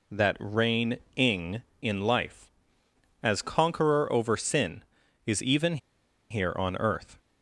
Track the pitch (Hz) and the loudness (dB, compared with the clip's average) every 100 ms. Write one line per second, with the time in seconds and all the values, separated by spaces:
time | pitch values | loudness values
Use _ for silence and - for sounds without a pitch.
0 | _ 104 101 - 104 107 117 117 117 123 | _ 2 2 2 -2 0 2 2 -2 -4
1 | _ - 127 95 85 107 - _ 113 98 | _ 0 2 2 -4 -8 -10 _ -4 -2
2 | 104 120 - - - _ _ _ _ _ | 0 0 -2 -12 -20 _ _ _ _ _
3 | _ _ 120 101 - - 165 - 156 147 | _ _ 0 0 0 2 2 2 2 2
4 | 147 120 113 107 - 151 92 98 - _ | 2 0 0 -2 0 -2 -2 -6 -18 _
5 | _ _ - 104 127 143 170 156 _ _ | _ _ -4 -2 0 0 0 -4 _ _
6 | _ _ _ 107 90 - 92 92 110 90 | _ _ _ -2 -2 0 -2 0 -2 -2
7 | - - _ _ | -8 -20 _ _